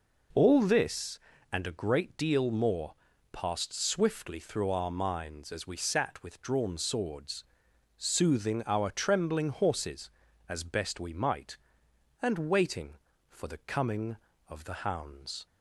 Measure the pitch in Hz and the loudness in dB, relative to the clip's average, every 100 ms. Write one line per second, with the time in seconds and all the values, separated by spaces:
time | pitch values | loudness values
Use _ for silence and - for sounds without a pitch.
0 | _ _ _ - 196 285 196 233 87 - | _ _ _ 6 8 8 6 4 4 -4
1 | - - - - _ 92 90 87 104 131 | -8 -12 -18 -20 _ -4 -4 -4 2 2
2 | 185 - 156 139 127 110 117 90 78 - | 0 -4 0 2 2 2 2 2 -4 -12
3 | _ _ _ - 87 85 - - - - | _ _ _ -6 -4 -2 -6 -4 -4 2
4 | 214 - - 82 - 110 98 92 90 90 | 2 0 -10 -10 -6 -2 0 2 0 0
5 | 95 87 80 76 71 82 - 90 - 156 | -2 -2 -6 -12 -12 -12 -10 -4 0 0
6 | 135 - 90 - - 131 107 85 - 123 | -2 -6 -16 -12 -2 0 0 -2 -2 -2
7 | 90 71 69 - - _ _ _ _ _ | -2 -6 -12 -14 -14 _ _ _ _ _
8 | - - 180 123 107 110 113 104 101 - | -4 2 4 4 2 0 2 2 2 0
9 | - 196 170 160 151 131 190 - 87 69 | 2 2 2 0 -2 2 2 2 -4 -8
10 | - _ _ _ - 85 85 107 95 - | -14 _ _ _ -8 -8 -2 -2 -2 -6
11 | 87 85 135 80 - - _ _ _ _ | -8 -2 -2 -2 -6 -20 _ _ _ _
12 | _ _ 247 185 156 196 180 - 73 73 | _ _ -2 0 2 2 2 -2 -10 -14
13 | _ _ _ - 78 78 - - 123 107 | _ _ _ -12 -10 -10 -4 0 0 0
14 | 110 113 _ _ _ 78 78 90 104 85 | -4 -8 _ _ _ -14 -10 -6 -4 -4
15 | 73 69 67 - - _ | -8 -14 -12 -12 -14 _